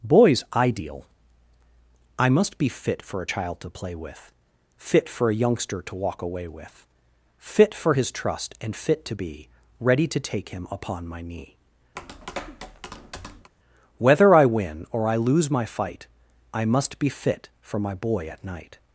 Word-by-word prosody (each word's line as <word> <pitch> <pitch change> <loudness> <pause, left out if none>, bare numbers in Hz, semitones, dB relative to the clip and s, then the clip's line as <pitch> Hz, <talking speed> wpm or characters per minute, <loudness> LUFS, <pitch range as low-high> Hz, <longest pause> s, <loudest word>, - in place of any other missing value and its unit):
BOY'S 110 - +7
IDEAL 120 -3 -1 1.1
I 130 - +4
must 195 +10 +2
be 145 -6 +1
fit - - -5
for - - -8
a - - -10
child 85 -1 -5
to 90 - -11
play 90 0 -10
with, 80 - -14 0.4
Fit - - +2
for 120 -2 0
a 105 - +1
youngster 120 -5 -1
to - - -12
walk 95 0 -5
away 90 0 -7
with; 80 -1 -18 0.5
Fit 215 0 +4
for 160 -3 +1
his 130 -4 0
trust - - -5
and 110 -2 -7
fit 155 0 -1
to 115 - -5
be 80 - -10 0.3
Ready 125 +7 +3
to 145 - -2
take 105 -8 -6
him 90 -2 -10
upon 100 -3 -8
my 85 0 -12
knee; 85 -1 -14 2.4
Whether 150 - +8
I 155 -3 +10
win 90 -8 -3
or 110 -2 -1
I 110 0 +1
lose 140 +7 +2
my 125 -5 0
fight, - - -7 0.5
I 110 - -2
must 130 +5 0
be 145 - +1
fit - - -4
for 110 - -6
my 100 -1 -4
boy 110 -4 -3
at - - -14
night. 90 -5 -13
110 Hz, 165 wpm, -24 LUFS, 90-130 Hz, 2.4 s, I